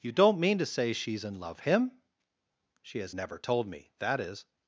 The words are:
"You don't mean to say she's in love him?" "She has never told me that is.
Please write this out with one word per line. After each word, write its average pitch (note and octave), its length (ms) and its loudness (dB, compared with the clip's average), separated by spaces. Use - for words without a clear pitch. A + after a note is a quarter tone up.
"You A#2+ 100 -4
don't F#3+ 280 6
mean G3 180 2
to E3+ 80 0
say A#2+ 280 -2
she's G#2+ 300 -4
in G2+ 160 -8
love E2+ 220 -10
him?" A#3 380 2
"She - 180 -10
has F#2 160 -8
never F#2 240 -8
told A#2+ 300 0
me D#2 320 -12
that B2+ 220 -2
is. G2 240 -10